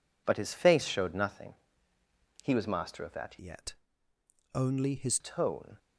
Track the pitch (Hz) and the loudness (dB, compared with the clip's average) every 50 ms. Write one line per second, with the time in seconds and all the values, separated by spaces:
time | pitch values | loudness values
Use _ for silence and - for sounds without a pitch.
0 | _ _ _ _ _ - 101 - 104 - - - - 180 170 - - - - 101 | _ _ _ _ _ 0 0 0 0 -4 -6 4 6 6 6 6 2 0 0 0
1 | 92 87 80 95 101 98 - - - - - _ _ _ _ _ _ _ _ _ | 0 0 0 0 -2 -2 -2 -10 -16 -18 -18 _ _ _ _ _ _ _ _ _
2 | _ _ _ _ _ _ _ - _ - 131 113 92 107 98 85 87 - - - | _ _ _ _ _ _ _ -6 _ 2 2 2 2 0 -2 -2 -2 -6 -8 -10
3 | 82 82 - - 60 - - - 85 90 80 - _ - - _ _ _ _ _ | -12 -8 -8 -10 -10 -10 -12 -14 -14 -14 -14 -12 _ -14 -14 _ _ _ _ _
4 | _ _ _ _ _ _ _ _ _ _ - 131 131 127 135 135 135 139 139 - | _ _ _ _ _ _ _ _ _ _ -4 -2 0 0 0 0 0 0 -2 -2
5 | - 123 117 - - - - 175 165 110 76 - - - 107 - _ _ _ | 0 0 0 0 -2 -4 0 0 2 2 0 -2 -10 -16 -20 -20 _ _ _